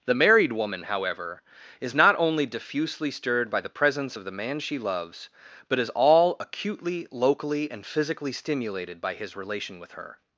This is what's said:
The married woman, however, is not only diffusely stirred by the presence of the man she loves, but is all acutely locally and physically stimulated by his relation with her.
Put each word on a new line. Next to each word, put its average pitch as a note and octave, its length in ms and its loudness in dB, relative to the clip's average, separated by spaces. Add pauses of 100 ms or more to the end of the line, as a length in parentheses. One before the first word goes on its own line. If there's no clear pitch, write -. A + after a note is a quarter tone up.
The B2 100 4
married F3 360 6
woman, G#2 320 -2
however, F2+ 580 -4 (380)
is B2 140 -6
not E3 240 6
only D#3+ 280 2
diffusely C#3 640 -4
stirred A#2+ 400 0
by G#2 100 2
the - 80 -10
presence C#3 480 0
of G2+ 100 -12
the F#2+ 60 -6
man A2+ 280 -6
she C#3+ 200 -6
loves, F2+ 500 -6 (380)
but B2+ 120 0
is A#2 120 0
all E3 480 6
acutely F3 720 -6
locally C#3+ 580 0
and G#2+ 160 -12
physically D3 460 -4
stimulated G2 720 -6
by F#2 140 -4
his G#2 200 -10
relation G2 440 -8
with F2 140 -16
her. E2+ 260 -14 (180)